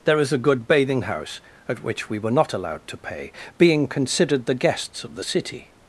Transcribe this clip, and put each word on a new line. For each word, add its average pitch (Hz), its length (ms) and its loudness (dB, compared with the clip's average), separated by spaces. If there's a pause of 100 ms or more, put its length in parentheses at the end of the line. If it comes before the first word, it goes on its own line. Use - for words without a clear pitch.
There 151 160 4
is 143 140 2
a 135 60 0
good 123 280 2
bathing 135 360 2
house, 80 380 -6 (260)
at 120 160 -6
which - 260 -6
we 107 80 -4
were 110 140 -2
not 147 220 2
allowed 87 340 -6
to - 100 -12
pay, 71 340 -12 (280)
being 156 280 6
considered 139 600 0
the 135 80 0
guests - 480 -2
of 113 100 -14
the 185 100 -10
city. - 520 -6 (160)